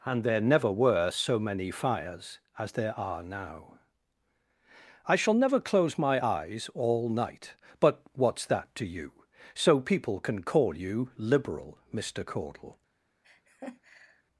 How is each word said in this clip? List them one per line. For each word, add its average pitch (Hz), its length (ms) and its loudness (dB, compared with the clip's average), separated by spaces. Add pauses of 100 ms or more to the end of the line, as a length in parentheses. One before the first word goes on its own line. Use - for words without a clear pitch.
And 123 200 -2
there 110 180 2
never 120 300 4
were 95 400 4
so - 280 -2
many 98 320 -4
fires 90 680 -6 (200)
as 107 140 -6
there 110 260 -4
are 92 240 -6
now. 87 560 -12 (1300)
I 185 100 6
shall 214 180 2
never 262 260 4
close 170 380 2
my 135 260 2
eyes 98 540 -4
all 117 340 0
night, - 460 -4 (240)
but - 240 4 (100)
what's 123 340 0
that - 280 -2
to 117 100 -6
you, 85 280 -10 (420)
so 147 260 4
people 131 380 -2
can 101 240 -4
call 123 320 2
you 104 420 -6
liberal, 90 600 -2 (120)
Mister 104 320 -8
Caudle? - 540 -10 (1600)